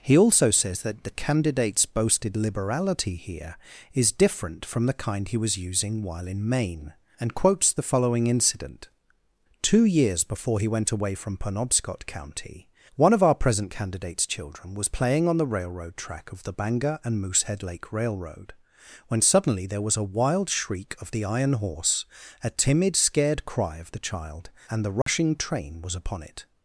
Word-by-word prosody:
He 135 +2 +5
also 205 - +7
says 95 -2 +3
that 110 +1 -8
the - - -9
candidate's 145 -8 +2
boasted 110 -1 +1
liberality 110 - -2
here - - -13 0.4
is 120 -6 +4
different 200 +1 0
from 120 0 -3
the 135 - +1
kind 100 -4 -6
he 115 - -3
was 110 -3 0
using 95 +4 -2
while 90 -2 -9
in 100 +3 -6
Maine, 85 -12 -3 0.3
and 115 -1 -4
quotes 190 +1 +4
the - - -5
following 120 -3 +2
incident: 120 - +1 0.7
Two 215 +3 +5
years 135 - +3
before 110 +2 -4
he 110 +1 -1
went 110 0 0
away 100 -3 -3
from 100 0 -8
Penobscot 105 +6 -1
county, - - -13 0.3
one 165 +8 +6
of 225 -5 +5
our 155 -5 +6
present 105 -7 -1
candidate's 95 -3 -4
children 85 +6 -9
was 100 -1 -2
playing 145 +7 +1
on 165 - +1
the 145 -9 -1
railroad 90 -2 -7
track - - -12
of 95 -2 -16
the 100 - -8
Bangor 120 - -3
and 115 -4 -3
Moosehead 95 +2 0
Lake 85 -2 -11
Railroad, 105 -8 -6 0.6
when 115 -1 -1
suddenly 140 - +5
there 100 +1 -6
was 110 +1 +2
a 105 -3 -5
wild 155 - 0
shriek 100 -2 -3
of - - -13
the 110 -2 -4
iron 130 +7 0
horse, 100 - 0 0.4
a - - -2
timid, 165 +6 +2
scared 150 0 +3
cry 80 -4 -4
of 85 +1 -17
the - - -9
child, 80 +2 -9 0.2
and 110 -1 -3
the 100 +1 -5
rushing 155 +4 +1
train 80 - -6
was 90 +2 -6
upon 85 -2 -10
it. - - -16
110 Hz, 175 wpm, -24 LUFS, 95-130 Hz, 0.7 s, also